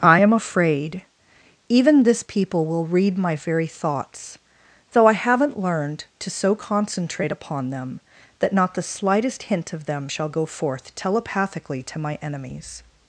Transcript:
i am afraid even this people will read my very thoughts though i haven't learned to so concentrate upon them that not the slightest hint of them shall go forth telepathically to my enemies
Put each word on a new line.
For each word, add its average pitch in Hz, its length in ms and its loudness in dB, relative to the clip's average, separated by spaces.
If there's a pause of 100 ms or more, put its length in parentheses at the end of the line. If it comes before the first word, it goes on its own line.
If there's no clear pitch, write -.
i 170 160 8
am 208 140 6
afraid 170 720 0 (640)
even 254 360 6
this 226 200 4
people 180 420 -2
will 165 200 -2
read 185 320 2
my 175 180 0
very 165 320 -2
thoughts - 680 -6 (560)
though 226 120 6
i 220 80 8
haven't 247 460 0
learned 151 460 -4 (140)
to - 100 -8
so 196 280 0
concentrate 190 760 -4
upon 135 400 -6
them 131 280 -10 (400)
that - 140 0
not 185 220 0
the 185 60 -4
slightest 208 600 -2
hint 175 300 -4
of 156 120 -12
them 143 220 -6
shall 151 240 -6
go 156 160 -4
forth 139 500 -6
telepathically 185 920 -4
to - 140 -12
my 151 220 -6
enemies 143 600 -12 (260)